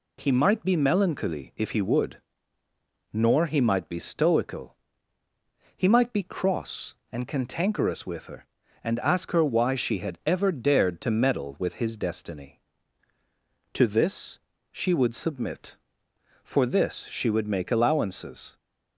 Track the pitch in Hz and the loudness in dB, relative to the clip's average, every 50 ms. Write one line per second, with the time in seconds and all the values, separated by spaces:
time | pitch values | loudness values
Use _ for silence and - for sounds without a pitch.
0 | _ _ _ - - 147 127 123 139 185 220 214 - 185 180 165 143 135 156 196 | _ _ _ -4 0 0 2 4 4 4 2 2 0 0 0 2 2 2 4 2
1 | 202 180 147 - - 92 80 73 67 - _ - 107 - - 110 98 98 131 151 | 2 0 0 -2 -2 -4 -4 -4 -8 -12 _ -4 -4 -2 0 -2 0 2 2 0
2 | 117 67 - - _ _ _ _ _ _ _ _ _ _ _ _ _ _ _ _ | 0 -2 -8 -18 _ _ _ _ _ _ _ _ _ _ _ _ _ _ _ _
3 | _ _ - 110 107 113 123 151 170 147 139 147 123 113 98 95 90 _ 87 85 | _ _ -2 2 2 4 4 2 2 0 2 2 4 4 2 2 0 _ -6 -6
4 | - - - - 151 170 170 127 98 - - 78 65 - _ _ _ _ _ _ | -6 -8 -2 0 2 4 4 2 0 -2 -8 -10 -10 -12 _ _ _ _ _ _
5 | _ _ _ _ _ _ _ _ _ _ _ _ _ _ _ _ - 185 220 240 | _ _ _ _ _ _ _ _ _ _ _ _ _ _ _ _ 4 6 6 6
6 | 240 247 - 208 185 _ - - - 190 175 95 - - - - - - - _ | 4 2 -2 -4 -4 _ -6 -2 0 0 0 0 -4 -6 -8 -8 -8 -10 -14 _
7 | _ _ - 120 123 123 - 139 123 - - - 175 214 202 - 120 95 82 - | _ _ -6 -6 -4 -2 -2 -4 -4 -4 -2 -2 -2 0 0 0 0 0 0 -4
8 | - 92 87 80 - - 73 - - _ _ _ _ _ _ _ - 117 117 117 | -6 -8 -8 -8 -8 -12 -14 -14 -16 _ _ _ _ _ _ _ -4 -2 -2 0
9 | - 139 175 185 - - - 170 160 143 117 113 117 127 135 123 - - 113 90 | 2 0 0 0 -2 0 2 2 2 4 2 2 2 2 0 -2 -2 -2 -2 -2
10 | 90 98 87 _ _ 151 180 170 196 196 170 127 110 143 143 123 98 92 87 - | -2 -6 -8 _ _ 0 0 2 0 -2 -2 0 0 2 4 4 4 2 0 -2
11 | - 123 110 110 123 135 127 - 69 71 69 - 92 87 - - 120 113 113 104 | -2 -2 0 2 2 2 0 -2 -4 -8 -4 -2 -4 -4 -2 -2 -4 -4 -2 -4
12 | 98 87 82 - - - 80 73 69 67 - _ _ _ _ _ _ _ _ _ | -4 -4 -4 -6 -8 -10 -10 -10 -12 -16 -18 _ _ _ _ _ _ _ _ _
13 | _ _ _ _ _ _ _ _ _ _ _ _ _ _ _ - 123 107 101 110 | _ _ _ _ _ _ _ _ _ _ _ _ _ _ _ 4 4 4 6 2
14 | 143 196 - - - - - _ _ _ _ _ _ _ _ - - 185 175 147 | 2 2 -2 -6 -10 -10 -12 _ _ _ _ _ _ _ _ -4 -2 0 2 2
15 | 127 117 113 - - 165 147 127 117 87 73 - - - - _ _ _ _ _ | 2 0 0 -2 -4 -4 -4 -2 -6 -6 -6 -8 -14 -20 -20 _ _ _ _ _
16 | _ _ _ _ _ _ _ _ _ - - 143 127 123 151 202 127 82 - - | _ _ _ _ _ _ _ _ _ -2 0 0 2 2 2 0 0 0 -2 -8
17 | - - - - - 117 104 110 107 104 104 95 92 - 123 113 120 127 160 151 | -8 -6 -6 -2 0 0 0 0 0 0 -2 -2 0 0 0 2 2 2 2 0
18 | 120 95 - - - 73 65 - - - - _ _ _ _ _ _ _ _ | 0 -2 -4 -8 -10 -10 -12 -12 -14 -14 -14 _ _ _ _ _ _ _ _